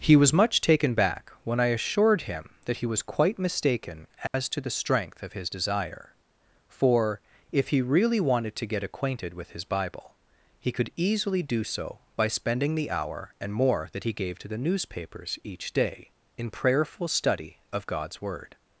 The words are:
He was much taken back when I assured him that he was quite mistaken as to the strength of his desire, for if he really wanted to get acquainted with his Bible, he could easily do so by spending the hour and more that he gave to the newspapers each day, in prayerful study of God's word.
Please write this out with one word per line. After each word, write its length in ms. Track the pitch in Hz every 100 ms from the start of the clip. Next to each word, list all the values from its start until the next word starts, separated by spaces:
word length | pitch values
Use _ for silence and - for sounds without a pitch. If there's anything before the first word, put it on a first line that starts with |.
He 120 | -
was 180 | 151 143
much 280 | 160 233 -
taken 340 | - 156 135
back 340 | 110 95 - - -
when 160 | - 120
I 80 | 123
assured 540 | 117 - - 220 208
him 340 | - 80 - _
that 120 | - 117
he 100 | 120
was 160 | 110
quite 340 | - - 165 226
mistaken 720 | 185 - 139 123 - 80 - -
as 260 | - 135 -
to 100 | -
the 120 | 127
strength 500 | - - 127 90 -
of 120 | 92
his 140 | 104 90
desire, 680 | 95 101 101 87 - - _ _ _ _ _ _
for 540 | - 131 120 110 101 _ _ _
if 160 | 143 -
he 160 | 139
really 360 | 123 151 226 226
wanted 360 | 151 120 113
to 100 | -
get 180 | 107 107
acquainted 520 | 95 - 135 127 90
with 160 | 87 85
his 120 | 90
Bible, 520 | - 98 92 - - _ _ _ _ _
he 120 | 127
could 180 | - 113 -
easily 460 | 180 214 208 185
do 200 | 147 117
so 360 | 107 - 80 - _
by 120 | - 110
spending 460 | - 113 120 147
the 160 | 160 147
hour 460 | 87 76 80 87 _
and 140 | 101
more 380 | 104 131 92 80
that 100 | 101
he 80 | 117
gave 280 | 107 92 90
to 80 | 104
the 100 | 107
newspapers 800 | 143 190 - - 82 - 85 -
each 280 | 107 92 -
day, 380 | - 110 82 - _ _
in 140 | - 117
prayerful 580 | - 131 135 151 - 170
study 520 | - 135 92 80 - _
of 140 | 101
God's 340 | - 80 78 -
word. 360 | 101 87 - - _ _